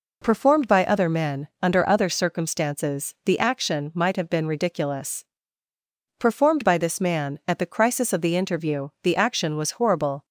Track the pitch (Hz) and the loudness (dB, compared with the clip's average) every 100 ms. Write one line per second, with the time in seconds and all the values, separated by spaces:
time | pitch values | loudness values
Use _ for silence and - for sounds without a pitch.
0 | _ _ - 220 269 311 247 190 - 208 | _ _ 0 4 4 4 4 2 4 2
1 | 170 165 151 139 147 _ 185 185 - 208 | 2 0 -2 -4 -10 _ 0 2 2 2
2 | 185 - 175 - 165 - 151 143 151 143 | 2 0 -2 -2 -4 -2 -4 -2 -4 -4
3 | - _ - - 226 262 - 156 147 170 | -8 _ 0 2 0 -2 -4 -4 -4 -2
4 | 175 190 165 170 156 151 175 - 147 139 | 0 0 -2 -2 -2 -2 -2 -2 -4 -4
5 | 131 - _ _ _ _ _ _ _ _ | -8 -12 _ _ _ _ _ _ _ _
6 | _ _ 233 - 294 320 202 175 165 - | _ _ -2 4 2 4 2 2 0 -2
7 | 185 165 143 143 - 165 175 - 226 - | -2 -2 -4 -6 -6 -4 -4 0 0 2
8 | 240 180 170 175 190 165 156 147 139 _ | -2 0 0 -2 -2 -4 -2 -4 -6 _
9 | 180 170 226 - 165 151 151 - 233 170 | -2 2 0 0 -4 -2 -6 -2 0 2
10 | 147 139 _ | 0 -4 _